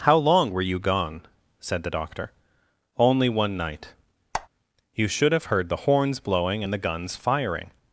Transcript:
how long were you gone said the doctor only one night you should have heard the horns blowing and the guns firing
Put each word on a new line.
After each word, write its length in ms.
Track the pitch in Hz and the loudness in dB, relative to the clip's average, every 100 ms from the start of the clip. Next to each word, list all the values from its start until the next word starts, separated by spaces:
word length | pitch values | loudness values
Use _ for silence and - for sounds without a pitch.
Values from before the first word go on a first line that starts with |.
how 160 | - 160 | 6 4
long 320 | 147 180 131 | 6 4 2
were 140 | 92 | -2
you 160 | 92 92 | -2 0
gone 420 | 95 95 80 78 - _ _ _ | 0 0 -2 -8 -18 _ _ _
said 240 | - 90 | -6 -4
the 100 | 82 | -4
doctor 380 | 80 78 - - _ _ _ _ _ _ - | -6 -6 -10 -12 _ _ _ _ _ _ 2
only 320 | 123 131 127 | 4 4 2
one 260 | 110 104 | 0 -2
night 380 | 95 82 73 - - _ _ _ - - _ _ _ _ | -2 -6 -8 -16 -20 _ _ _ -10 -10 _ _ _ _
you 140 | - 107 | -4 -2
should 240 | - 147 | 2 2
have 140 | 160 | 2
heard 240 | - 101 87 | 0 -2 0
the 160 | 87 | -2
horns 340 | - 139 139 131 | 2 2 2 -4
blowing 460 | - 92 90 104 | -2 0 0 -2
and 100 | 98 | -2
the 60 | 101 | -2
guns 360 | 95 82 87 | -4 -4 -8
firing 580 | - - 139 117 82 - _ _ | -6 -2 -2 -2 -6 -8 _ _